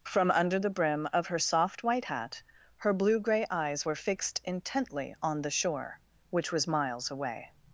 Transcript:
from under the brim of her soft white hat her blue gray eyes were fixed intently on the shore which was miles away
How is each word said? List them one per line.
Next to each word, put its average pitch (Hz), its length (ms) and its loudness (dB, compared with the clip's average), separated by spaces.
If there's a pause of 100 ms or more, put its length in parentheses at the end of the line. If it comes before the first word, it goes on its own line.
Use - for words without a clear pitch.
from 180 280 4
under 175 260 4
the 196 140 0
brim 151 420 0
of 170 140 2
her 175 100 -2
soft 165 460 2
white 240 220 0
hat 120 360 -6 (360)
her 208 140 2
blue 202 280 4
gray 214 320 2
eyes 151 340 -2
were 156 120 0
fixed - 500 -4
intently 180 760 -4
on 151 200 -2
the 147 80 -4
shore 143 500 -4 (300)
which 175 240 -2
was 156 120 0
miles 135 440 0
away 135 420 -6 (220)